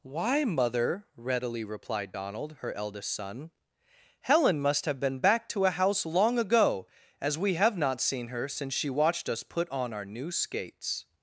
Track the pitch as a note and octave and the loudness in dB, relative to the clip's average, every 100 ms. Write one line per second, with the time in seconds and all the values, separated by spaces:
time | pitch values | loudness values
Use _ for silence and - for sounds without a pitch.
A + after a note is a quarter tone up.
0 | C3 C#3+ G#3 C#4+ C#4 D3+ A#2+ A#2+ A#2+ F#3+ | -6 -2 0 2 2 2 2 2 0 -2
1 | - - A#2+ B2+ B2 A#2 G#2+ G#2+ - G#2+ | -8 -10 -2 -2 -2 -4 -4 -8 -2 -4
2 | G2 G2+ G2 G#2+ D3+ D3+ A#2+ G2 G#2+ G2+ | -2 -6 -6 -6 -8 -6 -6 -4 -4 -6
3 | - - G2 A2+ D#3+ _ _ _ _ _ | -8 -6 -6 -8 -12 _ _ _ _ _
4 | _ _ - D#4 C4+ D3+ C#3+ D3 - C3+ | _ _ 4 6 6 4 2 2 -2 0
5 | C3+ C3 F3+ A3+ - G#3 F#3+ E3 F#3+ G3+ | -2 2 2 2 -2 0 0 4 2 2
6 | E3 E3+ A3 B3 G3 A3+ F3 G2 - _ | 0 2 4 2 2 4 4 2 -6 _
7 | _ _ D3+ D3+ G3 E3 G#3+ G3 C#3+ B2+ | _ _ -4 0 0 4 2 4 0 2
8 | - B2+ A#2+ B2 C#3 - C3+ - D3 C3 | -2 -2 -4 -4 -6 -4 -4 -2 -2 2
9 | D#3 E3+ - A#2 - E3+ E3+ C3+ B2 G#2+ | 2 2 -4 -4 -4 -4 -2 -2 -4 -4
10 | G2 A2 D3+ - - A2+ F#2 _ - - | -6 -8 -4 -4 -4 -4 -6 _ -8 -8
11 | - _ | -10 _